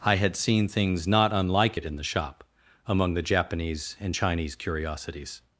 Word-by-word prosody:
I 105 - +5
had 95 -1 +1
seen 105 +2 +3
things 95 -5 0
not 110 +2 +5
unlike 100 +3 +3
it - - -5
in 75 -2 -7
the 75 - -10
shop, - - -3 0.4
among 95 -2 +1
the 85 - -1
Japanese 85 -3 -1
and 95 -4 -4
Chinese 85 -5 -1
curiosities. 80 -1 -7
95 Hz, 170 wpm, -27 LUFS, 80-100 Hz, 0.4 s, I